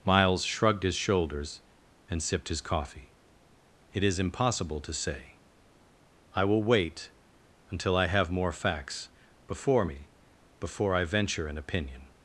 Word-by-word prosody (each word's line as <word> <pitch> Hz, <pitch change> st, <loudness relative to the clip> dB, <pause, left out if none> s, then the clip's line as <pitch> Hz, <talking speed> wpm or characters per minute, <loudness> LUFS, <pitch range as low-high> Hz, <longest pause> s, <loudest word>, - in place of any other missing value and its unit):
Miles 95 Hz, -2 st, +6 dB
shrugged 110 Hz, -4 st, +2 dB
his 95 Hz, -1 st, +1 dB
shoulders 80 Hz, -7 st, -1 dB, 0.5 s
and 85 Hz, -2 st, -3 dB
sipped -, -, -1 dB
his -, -, -3 dB
coffee. -, -, -5 dB, 0.8 s
"It 100 Hz, -, -2 dB
is 100 Hz, -2 st, +3 dB
impossible 95 Hz, -5 st, 0 dB
to -, -, -9 dB
say. -, -, -5 dB, 1.0 s
I 95 Hz, -, +2 dB
will 105 Hz, +2 st, +3 dB
wait 90 Hz, -9 st, +2 dB, 0.6 s
until 95 Hz, -1 st, 0 dB
I 95 Hz, 0 st, +4 dB
have 90 Hz, -2 st, +2 dB
more 90 Hz, -1 st, 0 dB
facts -, -, -3 dB, 0.4 s
before -, -, +2 dB
me 70 Hz, +1 st, -9 dB, 0.5 s
before 100 Hz, -3 st, -1 dB
I 90 Hz, -, +3 dB
venture 90 Hz, -3 st, 0 dB
an 75 Hz, 0 st, -8 dB
opinion. 70 Hz, -5 st, -6 dB
90 Hz, 135 wpm, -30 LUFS, 80-100 Hz, 1.0 s, Miles